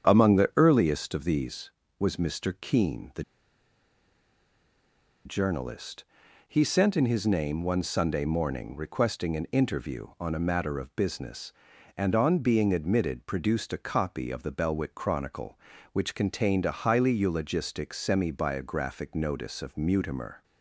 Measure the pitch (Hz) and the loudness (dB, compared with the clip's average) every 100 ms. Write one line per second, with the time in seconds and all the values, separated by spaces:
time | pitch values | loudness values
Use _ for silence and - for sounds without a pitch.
0 | - 107 110 98 - - 165 131 82 73 | 8 8 8 8 6 6 6 6 4 0
1 | - 78 78 76 62 - - _ _ _ | -4 -4 0 -2 -2 -10 -18 _ _ _
2 | 98 - 82 - 98 - - 127 90 58 | -2 0 -2 -2 -6 -6 0 2 2 -2
3 | - - - _ _ _ _ _ _ _ | -10 -10 -12 _ _ _ _ _ _ _
4 | _ _ _ _ _ _ _ _ _ _ | _ _ _ _ _ _ _ _ _ _
5 | _ _ - - 98 78 62 58 - - | _ _ -8 -2 0 0 -6 -10 -14 -18
6 | _ _ - - _ 151 151 180 202 190 | _ _ -20 -20 _ 0 2 4 2 2
7 | 123 117 104 87 73 78 87 90 82 - | 2 2 2 2 0 -2 -2 -2 -2 0
8 | 82 76 73 80 76 65 53 69 78 - | 0 0 0 0 -2 -4 -8 -10 -8 -2
9 | 117 - 87 78 78 135 131 69 67 62 | -2 0 -4 -4 -2 0 0 -2 -6 -10
10 | 52 _ 85 80 87 87 82 71 65 - | -12 _ -4 -2 0 0 -2 -6 -6 -2
11 | 95 - 60 58 - _ _ - - - | -2 -2 -10 -12 -16 _ _ -20 -18 -2
12 | 98 110 135 175 123 113 104 90 76 113 | 0 2 4 2 2 4 4 2 2 0
13 | 78 64 - 95 85 110 - 90 - 127 | 0 -4 -6 -2 0 0 -2 -10 -2 -2
14 | 92 - 62 65 76 71 82 78 76 - | -2 -4 -6 -6 -6 -4 -2 -2 -4 -4
15 | - 78 67 - 53 - - - - 98 | -4 -2 -4 -8 -12 -14 -20 -20 -6 -4
16 | 95 - 101 - 107 95 87 - 113 117 | -4 -2 -2 0 2 2 0 -2 0 2
17 | 127 117 98 82 76 85 - - 73 - | 2 2 0 0 -2 -4 -4 -8 -10 -6
18 | - 95 87 69 73 67 65 80 67 - | 0 0 0 -2 -4 -4 -4 -4 -4 -6
19 | 73 80 78 67 60 - 67 - 80 98 | -6 -2 -2 -4 -8 -10 -10 -4 0 0
20 | 78 65 53 - _ _ | -2 -8 -8 -14 _ _